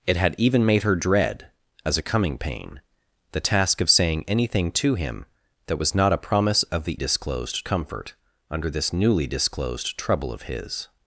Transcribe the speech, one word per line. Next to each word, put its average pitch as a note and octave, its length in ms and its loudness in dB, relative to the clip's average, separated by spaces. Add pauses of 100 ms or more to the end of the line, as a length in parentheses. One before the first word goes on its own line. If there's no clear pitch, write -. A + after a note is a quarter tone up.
It F#2 100 2
had F2 200 2
even B2 280 4
made G#2+ 180 4
her G#2 120 4
dread, F2+ 520 0 (380)
as D#2+ 120 0
a D#2+ 60 -4
coming F2+ 340 0
pain, G1+ 440 -8 (500)
the - 80 -2
task - 420 0
of F2+ 80 2
saying E2 380 4
anything G#2 460 0
to C#3 220 0
him C2 300 -6 (420)
that D#2+ 100 -2
was D#2+ 180 -2
not G2 180 4
a F#2 40 2
promise G#2 460 2
of D#2+ 220 -4
the E2+ 140 -4
disclosed - 720 -4
comfort D#2+ 500 -4 (360)
under D#2+ 200 -4
this D2+ 220 -2
newly F2+ 340 2
disclosed B1+ 720 -4
trouble C#2 340 -2
of G#1+ 120 -10
his. - 440 -8 (200)